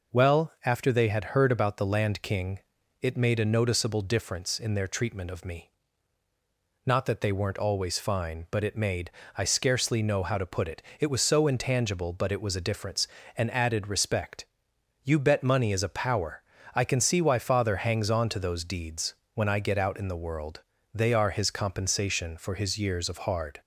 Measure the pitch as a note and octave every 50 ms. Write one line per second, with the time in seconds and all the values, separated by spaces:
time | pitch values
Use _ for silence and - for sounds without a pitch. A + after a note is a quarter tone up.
0 | _ _ - A#2+ C3 C#3 C#3+ D#3 E3 D#3 _ _ - B2+ A#2+ - - C#3 A#2 A#2+
1 | A#2 G#2+ G2+ G#2+ G2 - - C3+ C3+ B2+ B2 G#2 G#2+ G#2 - - G#2 G2 G2+ G#2+
2 | G#2+ G#2+ G2+ - - - G#2+ F#2+ F2+ F#2 G2 - _ _ _ _ _ _ _ _
3 | - B2+ - B2 A#2+ A#2 A#2 A2 A2 G#2+ A2 A#2 A#2 A#2 A2+ - - A2+ G#2 G#2+
4 | G2+ F2+ A#2 A2 - - F#2+ F2 F2+ - - - - A2 G#2 G2+ F#2+ F#2 - -
5 | - - A#2 G2 F2+ F2 F#2 E2+ - F#2 E2+ D#2+ - _ _ _ _ _ _ _
6 | _ _ _ _ _ _ _ _ _ _ _ _ _ _ _ _ _ B2+ B2 C3
7 | - - A2+ - - G#2+ G2 F#2+ G2+ G2 F#2 - G#2 G#2 G2+ F#2+ F#2+ F2 - -
8 | - - G2+ F#2+ E2+ E2 D#2+ D#2+ E2 - - G#2+ G2+ G#2 - A2 G#2+ G2+ F#2 F2
9 | F2 - _ - - - - - G2 - - - - C3 B2+ A#2+ - - B2 A2+
10 | G#2+ G#2+ G2+ G2 F2+ E2+ G#2+ G2 F#2 - - - G2+ - D2+ - _ - - -
11 | D3+ D3+ C#3 A#2 - - D#3 D3+ D#3 D3 C3 A#2+ - - B2+ B2 A#2+ G#2+ G2+ F2+
12 | F2 E2+ F2 - G2+ F#2+ G2+ F#2 G#2+ G2+ F2 F#2+ F2+ A2+ G2+ - - F#2+ - -
13 | - - - - - - - - A2+ A2+ B2+ B2+ A#2+ B2 A#2 G#2+ G2 G2+ G2+ -
14 | - - A#2 G2+ D#2 - - - - _ _ _ _ _ _ _ _ _ _ _
15 | _ C3 D3+ D#3 C3 C#3+ D3 C#3 - B2+ C3 C3 B2 G#2+ G2+ F#2 G2 F2+ _ -
16 | - B2+ B2+ G#2+ E2 D2+ - - _ _ _ - - - - A#2+ B2+ - C#3+ B2+
17 | A#2+ - - F3+ E3+ D3+ C3 A2+ - - C3 B2 A#2+ A2+ G2 F2+ - A#2 A2+ A2
18 | G#2+ G2+ A2+ A2+ A#2 G#2+ - G2+ F2+ F2+ F2 E2+ E2 E2+ G2 F2 E2 D#2+ D#2+ E2
19 | - - - _ _ _ _ A2+ G#2+ G#2 G2+ G#2 G2+ G#2+ G2 G2+ F#2+ G2 - -
20 | G2+ F#2+ F2+ E2+ E2+ E2 D#2+ D#2 D2+ D#2 D#2 - _ _ _ _ _ _ - G2+
21 | A2+ A#2 A#2+ A2 G#2+ G2 - - G2+ - - - G#2+ G2 - - F#2+ F#2 - -
22 | G2+ G2 - - F2 E2 E2 E2 - - F#2 F#2+ G#2 F#2+ - G#2 G#2 G2 F2+ F2
23 | E2+ - F2 - - A2 F#2+ E2+ D#2+ D2 - - _